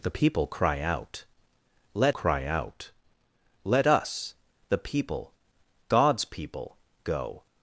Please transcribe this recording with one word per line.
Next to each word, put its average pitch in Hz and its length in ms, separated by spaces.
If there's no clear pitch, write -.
The - 80
people 147 380
cry 76 320
out 76 460
'Let 135 220
cry 73 340
out 73 480
Let 127 240
us, - 480
the 101 80
People, - 560
God's 123 360
people, - 540
go.' 64 380